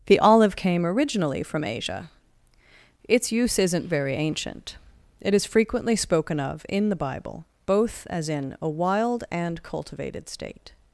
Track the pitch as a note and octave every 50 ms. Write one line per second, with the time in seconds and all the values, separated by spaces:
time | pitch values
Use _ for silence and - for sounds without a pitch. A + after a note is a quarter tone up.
0 | _ - G3+ - - G#3 A3 A3+ A3 G3+ - - - F#3 F3 F3 E3+ E3+ F#3 A#3+
1 | D4+ C#4+ - G#3 E3+ C#3+ C3+ - - - - D3+ D3+ - A2+ A2+ - - F2+ G2
2 | E3+ D#3+ _ _ _ _ _ _ _ _ _ _ _ _ - - - _ _ _
3 | - - A3 B3 - - A3 A3+ B3 A#3 - - F#3+ F3+ F3 E3+ - F3 E3+ C#3+
4 | C#3 C3+ C3+ - D#3 D#3 D3+ - - - - - - - - - - - - -
5 | _ _ _ _ - G3 G3 G3+ - - - A3 A3+ - - A#3 - A#3 A#3 G3
6 | - - F3+ D#3+ D#3 - E3+ D3 C#3 C3+ D3+ D3+ - - F#3+ G3 G#3 G#3 G3 D#3
7 | D3 C3+ C3 - - - - - D#3+ _ _ _ _ - F#3+ G#3 A#3 A3+ - -
8 | - - F3+ E3+ D#3 D#3 D#3 C#3+ C3+ C3+ - - - D#3+ D3+ D#3+ F3 F#3 G3 G#3
9 | A3+ A#3+ A#3+ A#3 A3+ - - F3 E3+ E3+ E3+ E3 - - - D#3 D#3 - - C#3
10 | C#3+ C3 - - - - - - - - - - _ - - _ _ _